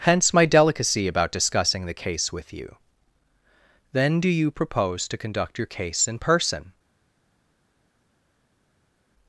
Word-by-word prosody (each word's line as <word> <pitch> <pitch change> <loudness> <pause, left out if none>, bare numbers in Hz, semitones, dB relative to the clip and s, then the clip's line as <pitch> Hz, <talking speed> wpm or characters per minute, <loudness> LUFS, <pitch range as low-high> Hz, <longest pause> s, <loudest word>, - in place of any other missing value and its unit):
Hence 175 +1 +5
my 170 -1 +6
delicacy 150 -10 +3
about 85 -2 -1
discussing 95 -2 0
the 85 - -8
case 85 -3 -4
with - - -12
you." - - -15 1.1
"Then 145 +5 +1
do 185 +2 +1
you 160 -3 +1
propose 100 - -4
to - - -8
conduct 105 +1 -7
your 115 - -4
case 85 -4 -1
in 115 +1 -8
person?" 160 - -1
120 Hz, 125 wpm, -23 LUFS, -, 1.1 s, my